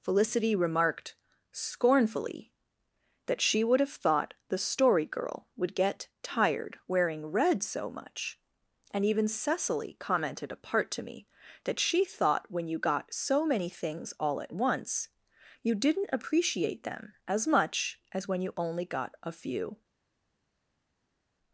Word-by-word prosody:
Felicity 220 +2 +3
remarked 165 -3 +1 0.4
scornfully 245 -3 +2 0.8
that - - 0
she 215 +1 +5
would 250 +3 +5
have 280 +1 +1
thought 150 -1 +1 0.2
the 190 - 0
Story 255 +7 +4
Girl - - -6
would 180 +1 -3
get 195 +1 0 0.2
tired - - 0
wearing 170 -4 +1
red 350 - +3
so - - -3
much, - - -7 0.5
and 200 0 +1
even 215 0 +3
Cecily 290 +10 -1
commented - - -2
apart - - -1
to - - -3
me - - -13 0.4
that - - -2
she 360 +3 +4
thought 370 - 0
when 170 -1 -3
you 160 0 -2
got 145 -2 -1
so 285 +3 +2
many 210 - +1
things 165 -2 -6
all 150 -2 0
at - - -12
once 240 +10 0 0.5
you 230 0 +2
didn't 310 - +2
appreciate 315 +6 +1
them 215 -2 -9
as 205 - 0
much 290 - +3
as 190 +1 -5
when 185 -1 -1
you 185 - -4
only 170 0 -2
got 180 - -5
a 165 - -5
few. 205 +5 -6
210 Hz, 140 wpm, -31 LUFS, 175-265 Hz, 0.8 s, she